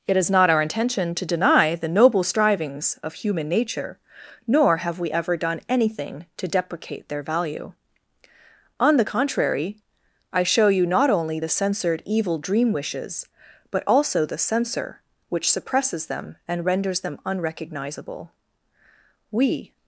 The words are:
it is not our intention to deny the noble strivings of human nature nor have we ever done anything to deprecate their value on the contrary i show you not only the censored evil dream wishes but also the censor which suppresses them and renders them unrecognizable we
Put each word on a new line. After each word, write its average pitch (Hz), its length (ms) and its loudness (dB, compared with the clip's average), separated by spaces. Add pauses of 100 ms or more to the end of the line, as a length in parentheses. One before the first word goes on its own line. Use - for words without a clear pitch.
it 190 100 2
is 185 140 2
not 185 180 6
our 156 120 4
intention 175 540 -2
to - 100 -4
deny 175 500 4
the - 120 -6
noble 202 360 6
strivings 170 800 0
of 208 120 -8
human 175 320 -2
nature 180 520 -2 (480)
nor 226 300 4
have 175 220 -4
we 175 120 -2
ever 170 260 0
done 165 320 -4
anything 220 560 -2 (120)
to 185 100 -4
deprecate 170 600 -4
their 147 160 -6
value 156 500 -4 (1040)
on 294 180 4
the 220 80 4
contrary 180 760 -2 (540)
i 180 120 0
show 214 260 4
you 190 160 4
not 196 240 2
only 160 300 0
the 160 120 -4
censored 190 560 -2
evil 208 320 0
dream 214 360 0
wishes - 580 -6 (420)
but - 160 -2
also 208 400 2
the 151 120 -6
censor - 640 -4 (280)
which - 220 -2
suppresses - 560 -2
them 143 300 -8 (100)
and 175 180 -2
renders 185 360 0
them 156 240 -8
unrecognizable 160 1080 -6 (1000)
we 208 440 0 (140)